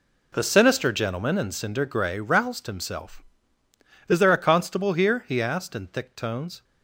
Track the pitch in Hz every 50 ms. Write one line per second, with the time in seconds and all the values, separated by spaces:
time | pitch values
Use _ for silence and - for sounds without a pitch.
0 | _ _ _ _ _ _ - 123 113 - - 190 226 262 254 - - 127 107 -
1 | 110 98 90 90 101 131 180 202 139 95 - - - 107 104 131 143 131 - 113
2 | 98 87 87 104 107 113 160 202 233 247 240 - _ - 101 92 - - 98 78
3 | 80 - - - - - _ _ _ _ _ _ _ _ _ _ _ _ _ _
4 | _ - 175 170 202 190 180 - - 165 160 175 170 - - 185 196 202 170 160
5 | 190 202 233 247 - - 131 120 113 117 143 185 - - - 117 95 87 - 131
6 | - _ _ - - 113 113 123 151 180 - - _ _ _ _